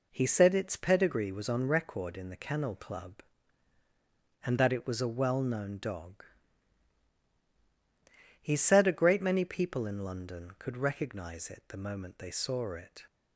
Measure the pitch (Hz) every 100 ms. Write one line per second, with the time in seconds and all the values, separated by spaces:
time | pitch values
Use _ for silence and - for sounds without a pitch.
0 | _ - 131 - 180 190 190 - - 185
1 | 185 123 101 98 107 120 131 160 - 104
2 | 90 95 92 90 - 151 139 98 - 90
3 | 92 - _ _ _ _ _ _ _ _
4 | _ _ _ _ - 123 127 123 131 113
5 | 123 113 131 131 131 110 101 101 113 87
6 | 87 98 - _ _ _ _ _ _ _
7 | _ _ _ _ _ _ _ _ _ _
8 | _ - - _ - 147 - 202 190 160
9 | 170 196 185 185 180 - 180 131 107 101
10 | 95 92 90 87 87 98 - 123 139 -
11 | 135 104 85 82 - - _ 98 101 101
12 | 90 - 92 - - 127 113 85 90 -
13 | - _ _